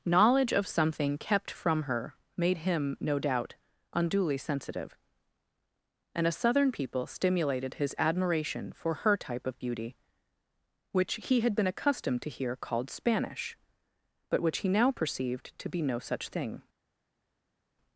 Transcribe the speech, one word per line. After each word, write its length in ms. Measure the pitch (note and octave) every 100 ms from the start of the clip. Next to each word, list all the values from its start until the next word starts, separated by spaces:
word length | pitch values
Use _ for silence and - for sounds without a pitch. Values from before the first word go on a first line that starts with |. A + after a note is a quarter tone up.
Knowledge 480 | - F3 A3 C4+ B3+
of 140 | -
something 540 | G3 - D#3+ - C#3+ D3
kept 320 | - G3+ -
from 320 | - F3 D#3
her 320 | C#3 A#2+ B2 _ _
made 240 | - F3 F3
him, 380 | E3 E3 C#3+ C#3
no 200 | D3+ C#3+
doubt, 340 | C#3+ B2+ - - _ _ _
unduly 420 | F3 E3+ G3 E3+
sensitive; 640 | C#3 - C#3 - F#2 D2+ - _ _ _ _ _ _ _ _ _ _ _
and 100 | -
a 60 | E3
Southern 400 | - A#3 B3+ C#4
people 340 | - C3 B2+
stimulated 720 | - - F#3 F3+ D3 C3 C3
his 180 | - C#3+ -
admiration 720 | D#3 E3+ F#3 D#3+ D3+ B2 G#2
for 340 | - E3 D#3
her 100 | A3
type 300 | G3+ - B2
of 160 | C3 -
beauty, 380 | B2 A#2+ A2+ - _ _ _ _ _ _ _ _ _
which 220 | F#3 F#3
he 260 | - - B3+
had 120 | A3+
been 140 | G#3 F#3+
accustomed 540 | - C#4+ C#4 - B2
to 80 | -
hear 260 | - B2
called 340 | B2+ - A#2 C3+
Spanish, 680 | - A#3+ G#3+ A2+ - - - _ _ _ _ _ _ _
but 100 | E3
which 200 | E3 -
he 100 | F#3+
now 240 | G3 B3+
perceived 580 | - D#3 - B2+ B2+ - -
to 100 | -
be 120 | F3
no 180 | D3 A#2+
such 300 | - A#2+ -
thing. 340 | F3+ B2 G#2 _ _ _ _ _ _ _ _ _ _ _ _ _